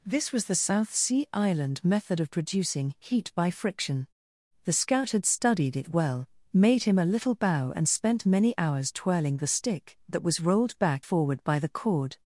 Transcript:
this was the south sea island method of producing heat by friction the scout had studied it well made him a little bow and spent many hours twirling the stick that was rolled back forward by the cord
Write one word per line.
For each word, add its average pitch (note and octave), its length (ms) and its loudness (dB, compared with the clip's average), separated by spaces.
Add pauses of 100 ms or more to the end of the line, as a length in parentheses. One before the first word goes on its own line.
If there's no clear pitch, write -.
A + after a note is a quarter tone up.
this C4 280 -4
was A#3 140 -2
the F#3+ 100 -2
south G#3+ 400 0
sea C4+ 360 0
island D#3 520 0
method F#3 360 2
of D#3 120 -2
producing D#3+ 680 -2
heat - 360 -2
by F3 160 0
friction C#3+ 560 -4 (580)
the E3+ 80 0
scout C4 380 0
had G#3+ 160 0
studied E3+ 500 0
it C3+ 120 -6
well C#3+ 380 -2 (240)
made A3 320 4
him G3 140 4
a F3 80 4
little A3+ 300 0
bow D3+ 400 0
and D#3+ 120 0
spent - 380 0
many G3+ 320 4
hours C#3 340 -2
twirling D#3 460 0
the C#3+ 100 -4
stick - 520 -4 (100)
that D#3+ 140 -4
was E3 160 0
rolled G3 400 0
back C#3+ 260 0
forward C#3+ 440 -2
by D3+ 140 0
the D3 120 -4
cord C#3+ 480 -2 (200)